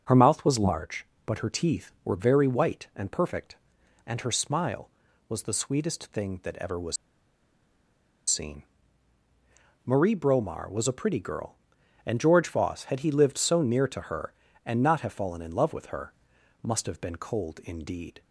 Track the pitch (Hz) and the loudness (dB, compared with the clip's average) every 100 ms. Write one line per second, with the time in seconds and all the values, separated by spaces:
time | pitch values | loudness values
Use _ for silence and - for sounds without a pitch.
0 | - 127 127 156 151 123 101 78 82 - | 8 8 10 6 2 2 2 0 -6 -12
1 | - _ - 107 110 - 170 98 - _ | -14 _ -6 -4 -4 -2 0 -2 -6 _
2 | - 95 117 143 139 123 156 - - - | -4 0 4 4 4 2 0 -2 -14 -10
3 | 101 - 175 90 _ - _ _ _ _ | -6 -2 -2 -4 _ -20 _ _ _ _
4 | - 117 123 - - 147 160 - - _ | -8 -6 -2 -4 -2 -2 -2 -4 -12 _
5 | _ _ _ 110 - 104 - 139 147 - | _ _ _ -6 -4 -6 -2 -2 -2 -8
6 | - 110 101 92 87 85 87 87 85 - | -8 -6 -6 -6 -10 -10 -8 -6 -6 -8
7 | _ _ _ _ _ _ _ _ _ _ | _ _ _ _ _ _ _ _ _ _
8 | _ _ - - 78 71 - _ _ _ | _ _ -4 -4 -4 -12 -20 _ _ _
9 | _ _ _ _ _ _ _ _ - 135 | _ _ _ _ _ _ _ _ 0 4
10 | 185 202 143 135 98 80 87 101 120 - | 4 2 2 2 0 -8 -6 -2 -2 -2
11 | 220 135 - 78 - _ _ _ _ _ | -4 -4 -6 -8 -10 _ _ _ _ _
12 | - 117 156 175 160 120 87 80 - 131 | -4 2 6 6 4 0 0 -2 -6 -4
13 | 156 143 143 - - 170 131 120 135 - | 0 4 4 4 0 2 2 2 0 -4
14 | - 80 - _ _ _ - 117 143 160 | -8 -8 -8 _ _ _ -4 0 2 2
15 | 107 - 95 85 82 85 160 - - 71 | -2 -6 -6 -6 -6 -2 -2 -2 -10 -10
16 | 67 _ _ _ _ _ 113 117 - 85 | -10 _ _ _ _ _ -6 -4 -4 -8
17 | 90 85 - 113 82 - - 85 78 90 | -10 -10 -6 -6 -6 -10 -12 -10 -8 -10
18 | 82 - _ | -10 -16 _